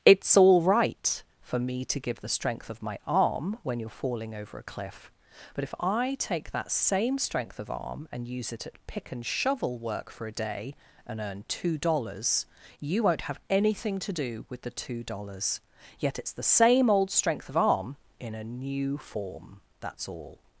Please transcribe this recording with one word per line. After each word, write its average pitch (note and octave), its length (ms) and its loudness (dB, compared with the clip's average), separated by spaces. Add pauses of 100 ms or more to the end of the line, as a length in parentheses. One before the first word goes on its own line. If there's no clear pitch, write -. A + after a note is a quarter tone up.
"It's - 320 8
all F#3 280 10
right F#3+ 580 2 (220)
for - 160 -2
me B2+ 260 -2
to - 140 -2
give A#2+ 220 -4
the A#2 80 -8
strength - 420 -4
of A2+ 100 -10
my G#2+ 240 -4
arm E3 560 0
when B2 180 -2
you're A2 100 -6
falling A2+ 440 -4
over G#2+ 240 -10
a A2 60 -10
cliff. - 480 -10 (420)
But F#3+ 100 -2
if - 160 -6
I A#3+ 380 0
take - 320 -4
that - 220 -6
same A#3+ 480 0
strength - 400 -4
of G#2+ 100 -8
arm C3 420 -6
and A#2+ 160 -6
use B2 240 -6
it A2+ 140 -10
at - 220 -14
pick - 240 -8
and A#2+ 120 -6
shovel F3 540 -2
work A2+ 320 -4
for - 160 -8
a A2 60 -6
day G#2+ 440 -4 (300)
and A2 160 -6
earn G2+ 260 -6
two E3 300 -2
dollars, B2+ 720 -2 (320)
you E3+ 240 0
won't F3 180 2
have - 260 -6
anything G3+ 520 2
to F#3+ 140 -4
do B2 360 -4
with B2+ 140 -8
the A#2+ 80 -6
two A#2+ 320 -6
dollars. G2 580 -6 (380)
Yet C#3 180 0
it's - 160 -8
the - 80 -10
same B3 480 6
old G3 220 4
strength - 360 0
of C#3 100 -2
arm C#3 400 2 (220)
in A2 140 -8
a A2 100 -6
new C#3 540 -4
form, F#2+ 640 -8 (220)
that's - 260 -8
all. E2 340 -10 (200)